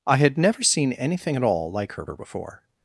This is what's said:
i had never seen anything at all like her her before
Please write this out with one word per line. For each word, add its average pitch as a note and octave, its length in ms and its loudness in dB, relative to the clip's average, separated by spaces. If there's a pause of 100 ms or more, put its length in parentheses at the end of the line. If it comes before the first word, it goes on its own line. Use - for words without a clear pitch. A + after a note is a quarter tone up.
i C3+ 100 4
had C#3+ 200 4
never G3+ 260 2
seen C#3 300 2
anything E3 420 -4
at B2+ 80 0
all E2+ 280 0
like G2+ 220 -4
her D#2 120 -10
her D2+ 120 -10
before - 480 -12 (220)